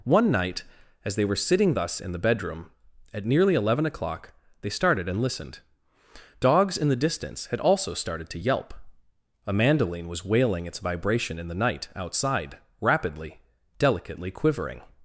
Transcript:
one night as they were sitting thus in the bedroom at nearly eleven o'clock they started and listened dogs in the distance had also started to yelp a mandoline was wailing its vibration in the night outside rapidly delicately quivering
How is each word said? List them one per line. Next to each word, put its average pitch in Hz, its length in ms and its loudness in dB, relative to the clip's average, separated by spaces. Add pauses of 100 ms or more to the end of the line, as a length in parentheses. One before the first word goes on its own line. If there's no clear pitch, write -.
one 202 280 6
night 92 320 0 (420)
as 101 100 -4
they 107 100 2
were 101 100 2
sitting 185 400 2
thus 87 260 -4
in 92 140 -8
the 87 40 -6
bedroom 85 540 -2 (400)
at 101 140 -8
nearly 175 280 4
eleven 123 320 2
o'clock - 480 -6 (280)
they 104 80 -4
started 101 400 0
and 98 120 -2
listened 80 380 -6 (800)
dogs 170 380 4
in 151 100 2
the 139 80 4
distance 131 520 -4
had 123 120 -4
also 180 340 2
started 82 360 -6
to 85 100 -8
yelp 117 360 -4 (720)
a 98 80 -2
mandoline 101 540 2
was 87 180 -8
wailing 101 400 2
its 85 140 -10
vibration 90 600 -2
in 85 80 -8
the 85 60 -6
night 98 420 -2
outside 95 640 -4 (240)
rapidly 82 580 -2 (380)
delicately 95 540 0
quivering 82 500 -2 (220)